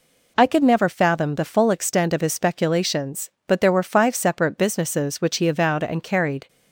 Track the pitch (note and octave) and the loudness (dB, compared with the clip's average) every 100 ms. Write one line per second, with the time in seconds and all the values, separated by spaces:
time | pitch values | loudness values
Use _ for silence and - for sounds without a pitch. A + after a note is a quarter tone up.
0 | _ _ _ - B3+ D#4+ C4+ A#3 F#3 - | _ _ _ 2 2 4 4 4 0 2
1 | F3 E3 D3+ D3 D#3 G#3+ A3+ F#3 - F#3 | 0 2 -2 -4 -2 0 2 0 -2 0
2 | E3+ E3 D#3+ - F3+ - E3 E3+ F#3 D3+ | 0 0 -2 0 -2 0 0 0 -2 -4
3 | C#3 D3+ - _ - F#3 G3 F#3 F#3 G#3 | -6 -10 -14 _ -2 2 4 2 2 2
4 | A#3 - F3+ - D#3+ - F#3+ - D#3+ E3 | 2 0 -2 0 -4 0 -2 -2 -4 -2
5 | C#3+ - E3 - E3+ D#3 D#3+ D3+ D#3 E3 | -4 -2 -4 0 -2 0 0 -2 -4 -6
6 | - F#3+ D#3+ C#3 - _ _ | -4 -2 -2 -4 -10 _ _